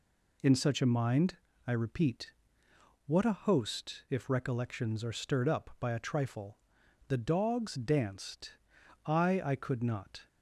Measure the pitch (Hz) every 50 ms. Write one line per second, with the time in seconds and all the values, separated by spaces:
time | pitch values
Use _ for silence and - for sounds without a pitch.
0 | _ _ _ _ _ _ _ _ - 139 131 123 - 151 131 - 139 123 120 117
1 | 117 117 123 143 175 185 - _ _ _ _ _ _ - 120 117 117 110 _ -
2 | 170 131 - _ - - _ _ _ _ _ _ _ _ _ _ - _ _ _
3 | _ - 147 180 208 240 196 - - - 196 139 107 - - - - - - -
4 | - _ 139 120 - - 131 123 - - 123 120 123 - - - 123 110 110 107
5 | 113 117 110 - - - 147 131 123 151 156 113 - - - - 131 120 117 117
6 | - - - 151 139 - - 110 101 101 - _ _ _ _ _ _ _ _ _
7 | - _ 135 123 110 151 160 180 208 226 240 247 226 - - 135 117 107 151 147
8 | 120 98 98 95 - - - _ - - - _ _ _ _ - - - - _
9 | _ - 156 165 175 180 190 190 - 143 135 - - - 135 117 120 120 113 101
10 | 95 - - - - _ _ _